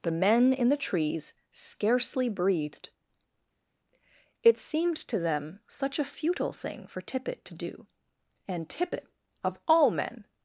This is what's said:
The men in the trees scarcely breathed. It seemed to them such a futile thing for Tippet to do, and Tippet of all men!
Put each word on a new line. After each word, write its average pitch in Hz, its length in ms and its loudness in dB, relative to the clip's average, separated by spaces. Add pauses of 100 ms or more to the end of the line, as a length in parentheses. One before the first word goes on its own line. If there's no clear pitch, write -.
The 170 80 -2
men 214 400 4
in 240 180 2
the 285 140 0
trees 156 500 -2 (180)
scarcely 247 760 0
breathed. 180 640 -2 (1500)
It 233 140 8
seemed 330 400 0 (120)
to 208 100 0
them 160 480 -2
such - 320 -4
a 277 60 0
futile - 480 -4
thing - 340 -10
for - 140 -10
Tippet - 440 -6
to 170 100 -8
do, - 320 -8 (600)
and 170 220 -4
Tippet - 400 -4 (340)
of 185 240 -2
all 311 240 6
men! 165 340 -4 (200)